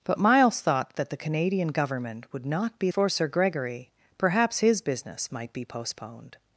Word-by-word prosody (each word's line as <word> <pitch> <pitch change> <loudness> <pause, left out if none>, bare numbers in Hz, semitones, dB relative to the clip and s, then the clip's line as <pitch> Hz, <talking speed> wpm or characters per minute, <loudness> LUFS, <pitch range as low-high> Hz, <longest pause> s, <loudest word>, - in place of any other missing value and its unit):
But - - -1
Miles 240 +3 +6
thought 145 -6 0
that 145 - -4
the 145 - -6
Canadian 165 +4 -1
Government 130 -6 -4
would 135 -1 -9
not 215 +10 -3
be 185 -2 +1
for 200 +2 +2
Sir 165 -3 +1
Gregory, 140 -7 -1 0.3
perhaps 230 +5 +2
his 220 -2 +4
business 135 -5 -5
might 115 0 -9
be 125 -1 -8
postponed. 115 -1 -10
155 Hz, 175 wpm, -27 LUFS, 125-195 Hz, 0.3 s, Miles